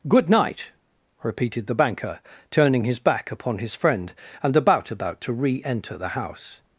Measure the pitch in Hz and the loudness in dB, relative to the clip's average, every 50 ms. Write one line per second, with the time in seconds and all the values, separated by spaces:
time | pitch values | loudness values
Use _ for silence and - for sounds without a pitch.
0 | - 143 190 254 185 156 214 220 143 80 - - - - _ _ _ _ _ _ | 2 4 4 4 6 6 4 4 4 0 -4 -10 -14 -16 _ _ _ _ _ _
1 | _ _ _ _ - 117 101 - 127 117 - 120 101 110 120 113 151 123 101 - | _ _ _ _ -6 -6 -2 -2 -4 -2 -2 -6 -6 -2 2 2 2 2 2 -4
2 | - 98 80 - _ - - - _ _ - 156 151 139 131 123 107 123 123 - | -8 -8 -8 -10 _ -20 -20 -20 _ _ 2 4 4 4 4 2 2 0 -2 0
3 | _ 170 127 104 - - - - - 127 113 98 120 110 - - - 160 127 98 | _ 0 0 0 -4 -10 -12 -6 -4 -4 -4 -4 -6 -8 -6 0 0 2 2 0
4 | 90 92 - - - - - - - 139 135 156 127 208 180 117 90 - 113 98 | -4 -10 -12 -16 -20 -20 -12 -4 -2 2 2 4 4 4 2 2 0 -8 -8 -6
5 | 101 87 85 _ - - 120 117 139 139 127 135 - 143 123 110 - - - 85 | -6 -6 -6 _ -6 -6 -4 -2 0 -2 -2 -2 -2 -4 -4 -4 -4 -8 -10 -8
6 | 90 90 - 139 107 78 76 - - - - - _ _ _ | -8 -6 -6 -6 -6 -8 -10 -14 -18 -18 -20 -20 _ _ _